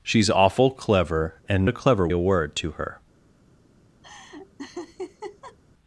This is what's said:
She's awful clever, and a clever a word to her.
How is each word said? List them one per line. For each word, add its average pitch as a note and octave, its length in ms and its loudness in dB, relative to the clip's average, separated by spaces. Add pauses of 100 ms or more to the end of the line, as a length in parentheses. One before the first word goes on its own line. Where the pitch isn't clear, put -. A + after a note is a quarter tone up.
She's G#2+ 260 2
awful G#2 420 4
clever, E2 640 -2 (120)
and F#2+ 220 2
a - 40 2
clever G2 400 0
a F2 80 0
word F2 380 0
to D#2 160 -8
her. - 280 -12 (2750)